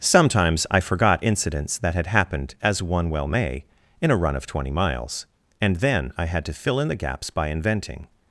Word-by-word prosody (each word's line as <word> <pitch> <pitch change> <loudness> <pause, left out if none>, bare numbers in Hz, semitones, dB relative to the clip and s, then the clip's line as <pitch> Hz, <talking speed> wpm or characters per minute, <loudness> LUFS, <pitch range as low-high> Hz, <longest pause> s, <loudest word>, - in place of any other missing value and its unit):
Sometimes 80 -2 +5
I - - +6
forgot - - +3
incidents 100 -9 0
that 85 - -1
had 85 -2 -2
happened 95 -10 0
as 105 -2 +2
one 85 -2 -1
well 75 -2 -3
may 65 +2 -2 0.4
in - - +3
a - - +5
run 80 -5 0
of 65 - -7
twenty 65 0 -5
miles, - - -2 0.3
and 100 -3 +3
then 85 - +1
I 85 - -2
had 85 -1 -3
to 80 - -6
fill 125 - -1
in 145 - 0
the - - -2
gaps - - -6
by 75 -2 -2
inventing. 95 +7 -3
85 Hz, 200 wpm, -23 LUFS, 75-100 Hz, 0.4 s, I